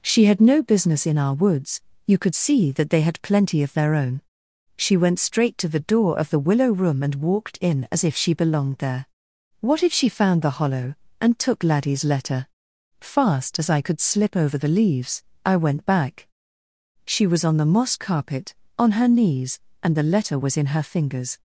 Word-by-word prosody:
She 225 -2 +5
had 210 0 +4
no 270 +7 +7
business 180 - +2
in 155 -2 +1
our 140 -1 0
woods; 150 -3 -1 0.3
you 200 -2 +5
could 180 -2 -1
see 235 - +2
that 150 +2 -2
they 165 -2 +3
had 165 +2 -2
plenty 200 -7 +1
of 140 -1 -4
their 155 0 +1
own. 135 -1 -2 0.6
She 200 - +2
went 180 0 +2
straight 235 +1 0
to 180 - -1
the 155 -2 -3
door 215 -4 +1
of 155 0 -3
the 155 - +1
willow 225 - +2
room 170 -8 -1
and 140 0 -2
walked 180 +9 -3
in 155 -9 -1
as 170 - 0
if 160 - 0
she 170 - +1
belonged 150 -4 -1
there. 130 -1 -5 0.5
What 295 +9 0
if 350 - +3
she 255 - +3
found 190 -6 +1
the 150 -1 -2
hollow 135 -1 -3 0.2
and 235 +1 +2
took 245 -8 -1
Laddie's 145 -2 0
letter! 135 -1 -2 0.5
Fast 165 - -1
as 160 - -2
I 150 -3 +2
could 155 +1 -4
slip 210 -1 +1
over 150 -4 0
the 150 +3 -1
leaves, 160 - 0 0.2
I 190 0 +2
went 150 -3 -1
back. 180 -9 -1 0.8
She 215 - +1
was 175 -2 +1
on 160 -1 +2
the 155 +1 +2
moss 240 +6 +2
carpet, 145 -7 -5 0.2
on 235 -2 +4
her 240 +4 +2
knees, 160 - +1 0.2
and 165 -3 0
the 155 0 +1
letter 200 -7 0
was 135 0 -2
in 150 -2 0
her 155 +2 -2
fingers. 135 -5 -4
160 Hz, 200 wpm, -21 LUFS, 145-205 Hz, 0.8 s, no